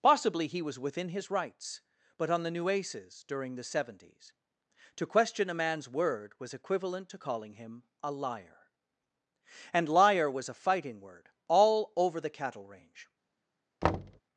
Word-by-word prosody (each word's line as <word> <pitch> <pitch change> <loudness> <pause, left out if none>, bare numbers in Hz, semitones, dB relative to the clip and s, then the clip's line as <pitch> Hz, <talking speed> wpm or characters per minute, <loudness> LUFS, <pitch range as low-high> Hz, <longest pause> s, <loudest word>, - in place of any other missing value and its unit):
Possibly 215 - +5
he 175 +4 -5
was 145 -5 -6
within 145 +7 -4
his 195 +2 -6
rights, 190 -4 -4 0.4
but 160 - -2
on 170 0 +2
the 165 - -3
Nueces 170 - -3
during 135 -2 -6
the 125 - -10
seventies, 120 - -6 0.6
to - - -3
question 220 -2 +3
a 170 -1 -4
man's 160 -4 -1
word 120 - -2
was 130 +1 -11
equivalent 185 +4 -4
to 195 - -14
calling 110 - -7
him 115 +2 -16 0.2
a 145 - -3
liar; 120 - -8 1.0
and 170 -3 +3
liar 175 -2 +7
was 135 -1 -5
a - - -12
fighting 165 - 0
word 90 -4 -22 0.2
all 215 +4 +6
over 175 -2 +2
the 155 -1 -5
cattle 130 -9 -8
range. 100 -3 -21
160 Hz, 150 wpm, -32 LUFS, 125-185 Hz, 1.0 s, liar